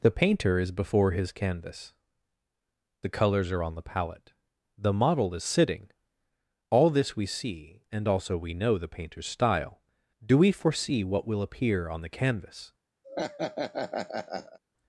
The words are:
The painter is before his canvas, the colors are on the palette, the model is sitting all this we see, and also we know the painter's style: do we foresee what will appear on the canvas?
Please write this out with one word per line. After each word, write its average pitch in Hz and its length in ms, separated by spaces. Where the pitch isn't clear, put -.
The 113 100
painter 170 460
is 92 140
before 98 400
his 92 200
canvas, 87 600
the 98 80
colors 98 420
are 90 100
on 82 140
the 82 80
palette, - 500
the 101 180
model 110 420
is 85 80
sitting 98 480
all 139 180
this 139 260
we 104 100
see, 85 560
and 107 160
also 95 300
we 85 160
know 104 240
the 82 100
painter's 80 380
style: 98 560
do 127 120
we 185 160
foresee 143 500
what 95 240
will 104 140
appear 95 480
on 80 100
the 82 80
canvas? - 640